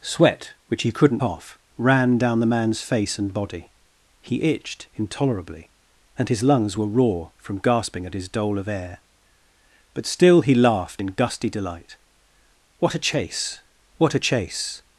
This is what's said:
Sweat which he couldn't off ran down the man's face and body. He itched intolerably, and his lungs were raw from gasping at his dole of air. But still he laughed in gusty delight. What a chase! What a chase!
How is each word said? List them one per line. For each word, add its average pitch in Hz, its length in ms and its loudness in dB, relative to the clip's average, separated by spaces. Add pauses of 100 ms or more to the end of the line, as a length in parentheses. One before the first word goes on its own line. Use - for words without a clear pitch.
Sweat - 520 0 (140)
which - 160 -4
he 113 80 0
couldn't 147 300 2
off 92 360 -8 (180)
ran 123 420 4
down 117 220 2
the 117 60 2
man's 113 340 0
face - 380 -4
and 101 140 -4
body. 98 380 -8 (500)
He - 220 -4
itched - 520 -4
intolerably, 98 760 -4 (480)
and 123 100 -2
his 113 140 0
lungs 117 340 2
were 107 100 -2
raw 104 520 0
from 98 200 -10
gasping 95 480 -2
at 90 80 -10
his 92 140 -8
dole 107 300 -4
of 98 100 -6
air. 90 320 -10 (920)
But 131 120 -8
still 175 340 6
he 131 140 2
laughed 117 480 2
in 98 80 -4
gusty 113 420 -2
delight. 92 480 -8 (800)
What 170 160 0
a 170 40 -6
chase! - 600 -6 (360)
What 160 180 2
a 139 40 2
chase! - 640 -4 (180)